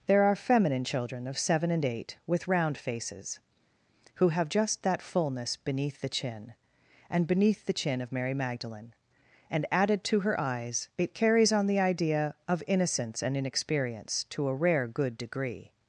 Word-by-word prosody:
There 200 +1 +7
are 200 0 +5
feminine 195 - +3
children 125 -1 -4
of 135 +1 -7
seven 170 +1 +2
and 165 -4 +1
eight 115 -3 -5
with 175 +1 -1
round 165 -6 +2
faces, 115 -3 -6 0.8
who 180 - +5
have 170 -1 0
just 210 +5 +1
that 185 -2 0
fullness 130 -9 -2
beneath 140 0 -4
the 135 - -4
chin, 120 -3 -5 0.6
and 175 -1 +1
beneath 200 +3 +3
the 195 - 0
chin 135 -5 -1
of 125 0 -7
Mary 130 0 -2
Magdalene 120 -4 -6 0.6
and 155 -2 -1
added 200 +2 +3
to 215 - +2
her 210 +2 0
eyes 120 -3 -2
it 175 -1 -2
carries 225 -1 +6
on 205 -2 +3
the 200 0 +2
idea 155 -5 +1
of 175 -3 0
innocence 160 -12 0
and 135 - -1
inexperience 135 -4 -1
to 145 -2 -3
a 130 - 0
rare 155 -3 +2
good 120 0 -3
degree. 120 -2 -7
150 Hz, 170 wpm, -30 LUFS, 125-185 Hz, 0.8 s, There